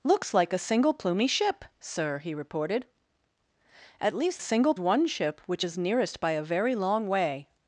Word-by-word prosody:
"Looks 375 - +2
like 180 -3 +4
a 185 - +1
single 230 - +3
Plumie 200 0 0
ship, 405 +7 +1
sir," 150 -4 -4
he 160 +2 -7
reported. 155 - -3 1.1
"At - - 0
least 350 +1 -1
single 250 +5 +3
one 190 - +3
ship 150 - -3
which 180 0 -2
is 175 -1 -2
nearest 190 +2 0
by 165 -1 0
a 155 -1 -1
very 190 +11 0
long 205 +1 0
way." 145 -8 -1
190 Hz, 170 wpm, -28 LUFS, 165-250 Hz, 1.1 s, like